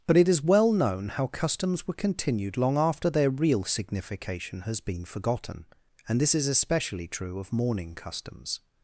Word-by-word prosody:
But 165 - +6
it 175 0 +9
is 180 -5 +4
well 205 +7 +6
known 100 - +1
how 130 +5 -2
customs 180 - -2
were 185 - -4
continued 130 - -2
long 130 +3 +2
after 160 +2 +2
their 150 -4 +3
real 135 - +2
signification 95 -3 -5
has 110 +1 -4
been 90 -4 -7
forgotten, 115 +6 -5 0.4
and 115 +2 +1
this 150 +2 +5
is 150 -3 +2
especially 135 - +2
true 90 +2 -7
of 95 +2 -10
mourning 115 -8 -2
customs. - - -8
125 Hz, 170 wpm, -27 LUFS, 100-165 Hz, 0.4 s, it